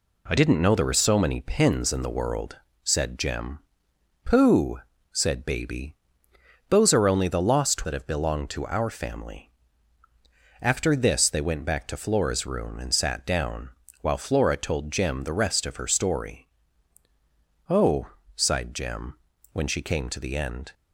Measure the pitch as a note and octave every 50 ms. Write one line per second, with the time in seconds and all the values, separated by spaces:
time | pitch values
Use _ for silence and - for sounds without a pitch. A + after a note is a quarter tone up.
0 | _ _ _ _ _ - F2 - D#3 D#3 A#2 D#2 E2+ G2 A2 - D2 C2 C2 -
1 | - - G#2+ G#2+ F2+ D2 B1+ A#1+ - - - - D#3 C#3 D#2+ B1+ A#1+ - - C2
2 | B1+ A#1+ A#1 B1+ A#1+ A#1+ A#1 A1 G#1+ - - - _ _ _ _ _ - - -
3 | C2+ A#1+ B1+ - - C#2+ A#1+ A#1 A1+ B1+ C#2+ - _ _ _ _ _ _ _ _
4 | _ _ _ _ _ - A#3 B3+ C#4 B3+ F#3 G2 D2 B1 A#1 A#1 - _ _ _
5 | _ _ _ - - E2+ C#2 B1 B1+ - C#2 A#1+ A#1+ B1 A#1+ B1+ C2+ D2 - _
6 | _ _ _ _ _ _ _ _ _ _ _ _ _ _ F#3+ G#3 A3+ G3+ D#3 A#2+
7 | G#2 G2 F#2+ F#2+ F#2+ F2+ D#2+ F2 F2+ G#2+ C3 D3 C#3 - - - - D#2+ C#2+ C2+
8 | - - D#2 D2 D#2 D#2+ D2+ D2 C#2+ C2 - D2 C2 B1+ D#2 G#2 A#2 A2+ - -
9 | - A#1+ A1+ A1+ A1+ A1+ G1+ - - _ _ _ _ _ _ _ _ _ _ _
10 | _ _ _ _ _ _ _ _ _ _ _ _ - A#2+ C3 - - D#3+ D3+ C3+
11 | A#2+ A2 D#2 C#2+ - - - D#2+ D2 E2+ D#2+ D2 C#2+ E2 D#2 D2 - - - -
12 | - G#2+ G#2+ G#2+ F2 C2+ B1 - - C2 C2 A#1+ A1+ A1+ A1+ G#1+ B1+ C2 - -
13 | - D2 A#1+ - _ - F2+ F2 C#2+ A#1 A1+ A1+ B1 B1+ _ _ _ - - _
14 | - D#2 C#2+ C#2 - - C3 C#3 B2 E2 C#2+ C#2 - - E2+ C#2+ D2 D2+ - -
15 | F#2+ E2 C2 C2+ C2+ D2+ D#2 G2 A2+ - - - - C#2+ - - B1+ - - -
16 | G#2+ F#2 E2 B1+ A1 G#1+ - - _ _ _ _ _ _ _ _ _ _ _ _
17 | _ _ _ _ _ _ _ _ _ _ _ _ _ - E3+ G3+ G3+ A2+ D2+ C#2
18 | - - - _ _ - - - - - D2 B1+ B1 A#1+ A1+ - C2 A#1+ A1+ A1
19 | A1+ B1+ - _ _ _ _ _ - _ _ - D2+ C#2 - - - - F2+ D2+
20 | C2 B1 - C2+ C2+ B1+ C2+ D2+ D2 B1 A#1+ B1+ C2+ - - _ _ _